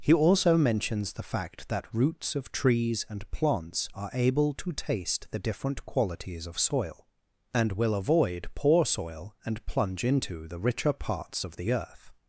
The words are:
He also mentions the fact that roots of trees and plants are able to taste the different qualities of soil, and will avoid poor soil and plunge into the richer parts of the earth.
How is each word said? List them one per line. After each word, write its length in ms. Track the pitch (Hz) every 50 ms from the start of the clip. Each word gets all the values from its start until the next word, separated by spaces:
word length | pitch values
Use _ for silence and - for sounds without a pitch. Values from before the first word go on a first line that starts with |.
He 120 | - - 160
also 440 | 151 156 170 196 - - 175 165
mentions 560 | 165 151 123 110 107 - - 113 104 101 - -
the 160 | - 104 -
fact 400 | - 104 90 87 - - - -
that 240 | 113 98 - - -
roots 420 | 113 127 160 165 _ - - -
of 160 | 143 131 -
trees 540 | - - - 131 120 117 117 117 113 110 -
and 220 | - 107 101 - -
plants 580 | - - 156 151 127 90 80 82 - - - - -
are 160 | 98 101 - -
able 420 | 127 123 127 127 147 147 147 139
to 180 | - - 185 156
taste 580 | - - - 131 98 85 - - - - -
the 80 | - 104
different 460 | - 113 101 - - 135 139 - -
qualities 640 | - - 131 113 92 85 - - 95 87 82 80
of 100 | 87 80
soil, 480 | - - - 147 135 101 82 - - _ _ _ _ _ _ _ _ _ _ -
and 200 | 120 113 110 95
will 200 | 95 117 110 107
avoid 560 | 101 95 120 160 170 131 92 90 87 - - -
poor 280 | - - 143 160 175 151
soil 520 | - - - 87 82 80 78 82 101 _ _ _
and 180 | 117 110 107 -
plunge 360 | - - 135 110 92 95 - -
into 440 | 123 139 139 - - 90 80 78
the 100 | 78 87
richer 360 | 87 92 120 120 - - 151 139
parts 520 | _ - - 98 80 - - - - -
of 140 | 87 82
the 160 | - 90 104 123
earth. 400 | 113 - - - - - - - _ _